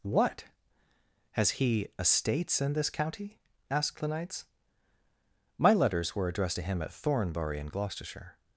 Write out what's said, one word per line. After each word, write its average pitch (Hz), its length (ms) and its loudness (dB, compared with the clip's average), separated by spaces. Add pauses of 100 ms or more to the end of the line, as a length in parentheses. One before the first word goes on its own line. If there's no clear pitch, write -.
"What! 147 440 2 (840)
has 107 200 2
he 117 360 2 (100)
estates - 640 0
in 143 120 0
this 147 160 0
county?" 196 500 -4 (300)
asked 147 300 -2
the 151 80 0
knights; 160 380 -4 (1120)
"my 185 160 6
letters 98 420 2
were 95 120 0
addressed 90 300 0
to 85 80 -4
him 90 180 -2
at - 120 -6
Thornbury, 85 640 0
in 73 80 -6
Gloucestershire." - 720 -6 (180)